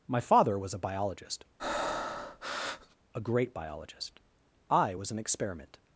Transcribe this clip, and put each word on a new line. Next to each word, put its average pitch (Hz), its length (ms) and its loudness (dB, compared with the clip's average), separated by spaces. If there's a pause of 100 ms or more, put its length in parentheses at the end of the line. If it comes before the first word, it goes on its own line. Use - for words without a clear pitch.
"My 127 120 2
father 151 380 6
was 98 160 -4
a 98 60 -6
biologist. 95 640 -4 (1700)
A 123 60 -4
great 117 340 2
biologist. 78 680 -10 (500)
I 139 260 4
was 98 160 -6
an 107 80 -4
experiment." 95 600 -4 (180)